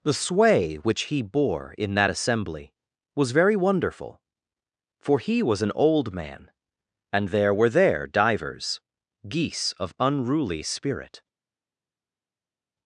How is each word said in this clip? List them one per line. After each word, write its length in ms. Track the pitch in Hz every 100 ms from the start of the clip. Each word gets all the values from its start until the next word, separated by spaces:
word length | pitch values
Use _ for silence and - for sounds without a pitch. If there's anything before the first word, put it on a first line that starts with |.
The 120 | 156
sway 600 | 135 - 185 220 160 82 78
which 260 | 113 104 -
he 80 | 147
bore 540 | 104 147 135 78 69 -
in 160 | 101
that 160 | 101 98
assembly 640 | 87 - 117 95 78 69 _ _ _ _ 143
was 180 | 131
very 240 | 139 190 214
wonderful, 640 | 190 190 98 - 62 - _ _ _ _ _ _ _ _
for 220 | - 139
he 240 | - 240
was 180 | 165 101
an 120 | 104 -
old 380 | 151 156 110
man, 360 | 90 76 67 - _ _ _ _ _ _
and 160 | 101 101
there 260 | 104 101
were 160 | 101 117
there 380 | 139 185 78 71
divers 720 | 101 110 101 73 65 - - _ _ _ _ 104
Geese 460 | 165 139 - - -
of 160 | 90 -
unruly 600 | 127 143 120 156 120 80
spirit. 600 | 76 - 143 95 65 - _ _ _ _ _ _ _ _ _ _ _ _ _ _ _ _